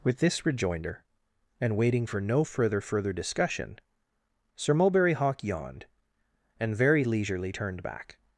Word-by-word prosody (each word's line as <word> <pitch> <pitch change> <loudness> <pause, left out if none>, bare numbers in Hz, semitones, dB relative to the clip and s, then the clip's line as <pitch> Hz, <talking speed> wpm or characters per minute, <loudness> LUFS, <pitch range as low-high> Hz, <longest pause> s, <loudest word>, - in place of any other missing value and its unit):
With 125 -1 +1
this 170 +2 +1
rejoinder, 95 - -2 0.6
and 115 -4 0
waiting 120 +1 +2
for 105 - -4
no 115 +10 +2
further 110 -9 0
further 100 -1 -2
discussion, 85 - -3 0.8
Sir 150 - +1
Mulberry 180 +1 +5
Hawk 140 -3 -1
yawned, 80 -11 -7 0.7
and 110 -1 -2
very 140 +5 +5
leisurely 100 -5 -2
turned 95 -2 -6
back. - - -11
115 Hz, 135 wpm, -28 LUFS, 100-140 Hz, 0.8 s, Mulberry